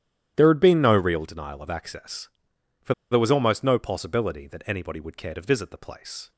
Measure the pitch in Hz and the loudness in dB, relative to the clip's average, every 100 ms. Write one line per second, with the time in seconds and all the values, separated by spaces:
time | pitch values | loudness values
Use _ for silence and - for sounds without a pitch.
0 | _ _ _ - 156 151 185 165 131 104 | _ _ _ 4 6 8 6 6 4 4
1 | 90 82 80 80 73 71 76 82 - - | 2 -2 -6 -12 -12 -12 -10 -10 -10 -18
2 | - - - _ _ _ _ _ - 127 | -16 -18 -18 _ _ _ _ _ -6 -6
3 | _ 120 113 143 117 104 135 120 - 92 | _ 0 4 4 2 0 0 0 -2 -8
4 | 82 120 101 71 71 82 - 98 82 80 | -4 -4 -4 -8 -14 -14 -8 -8 -8 -10
5 | 78 - 90 82 90 131 95 - - - | -12 -12 -12 -10 -2 -2 -2 -14 -18 -18
6 | - - - | -16 -18 -18